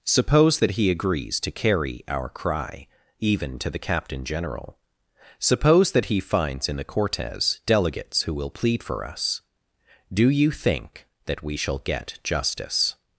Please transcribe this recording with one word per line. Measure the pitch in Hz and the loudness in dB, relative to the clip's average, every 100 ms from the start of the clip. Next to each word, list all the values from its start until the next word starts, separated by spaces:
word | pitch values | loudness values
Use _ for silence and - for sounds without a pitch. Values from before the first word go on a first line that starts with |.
"Suppose | - - - 151 156 151 | 2 0 4 6 6 4
that | 98 | 0
he | 98 98 | 2 2
agrees | 85 95 82 58 - | 2 0 0 -2 -6
to | - | -6
carry | - 113 92 71 60 - | -2 0 2 -2 -6 -6
our | 69 64 | -6 -6
cry | - 87 78 110 - - _ _ _ | -4 -2 -2 -4 -12 -20 _ _ _
even | 107 101 71 67 | 0 0 0 -4
to | 82 | -6
the | 71 | -6
Captain | - 85 - 67 | -2 -4 -2 -8
General, | 65 78 85 58 - - _ _ _ _ - _ | -6 -4 -4 -6 -10 -20 _ _ _ _ -20 _
suppose | - 127 147 170 190 | 0 4 6 6 6
that | 127 - | 2 0
he | 98 | -2
finds | - 98 76 67 - | 0 0 0 -4 -4
in | 71 | -4
the | |
Cortes | 71 107 104 - 57 - - - - | -4 -2 -2 -2 -6 -4 -4 -4 2
delegates | 110 85 - - - | 4 4 -2 -6 -4
who | - | -4
will | 73 71 | -4 -6
plead | - 120 117 | -2 0 0
for | - 55 | -4 -6
us; | 55 - - - _ _ _ _ _ _ _ | -6 -6 -6 -6 _ _ _ _ _ _ _
do | 92 123 | 4 4
you | 143 151 | 6 2
think | - - 71 - - _ _ - | 2 0 -2 -6 -20 _ _ -6
that | 71 | -6
we | 76 73 | -4 -4
shall | - 69 | -4 -4
get | - 71 - - | -4 -6 -6 -12
justice?" | - 80 69 - - - - - _ | -4 -2 -2 -6 -6 -2 -4 -6 _